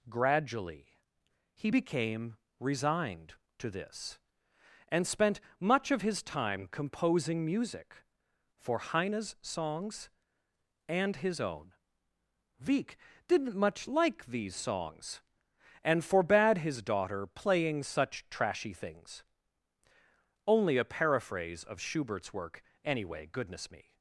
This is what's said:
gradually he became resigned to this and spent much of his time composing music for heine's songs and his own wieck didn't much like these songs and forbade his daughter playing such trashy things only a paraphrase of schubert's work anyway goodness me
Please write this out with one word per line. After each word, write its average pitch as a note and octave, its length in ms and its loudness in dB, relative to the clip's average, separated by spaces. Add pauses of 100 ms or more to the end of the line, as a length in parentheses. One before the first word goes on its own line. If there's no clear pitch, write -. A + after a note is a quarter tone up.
gradually A#2 880 0 (560)
he - 160 -2
became A#2 720 0 (220)
resigned C3 760 -2 (240)
to A#2+ 100 -4
this - 500 -10 (680)
and F3 200 0
spent - 340 2 (180)
much B3 320 2
of A3+ 120 2
his G#3 200 -2
time G2 460 -2
composing E3 760 0
music F3 520 -4 (600)
for A#2 220 -2
heine's G3+ 640 -2
songs E3 680 -6 (760)
and F#3+ 300 0
his E3 240 -2
own F2 340 -4 (920)
wieck C4 320 0 (300)
didn't C4+ 300 4
much G3+ 320 2
like D4+ 380 2
these A2+ 280 -4
songs E2+ 680 -4 (640)
and E3 220 4
forbade G3+ 540 6
his D3 220 -2
daughter G2 460 0
playing D#3+ 580 0
such - 460 -2
trashy G#2+ 440 -2
things E2+ 500 -12 (1300)
only G3+ 280 6
a A#2 80 4
paraphrase G2 800 -2
of G#2+ 160 -10
schubert's A2+ 520 -4
work F2 300 -10 (220)
anyway F2 420 -4
goodness F#2 420 -8
me - 220 -20 (100)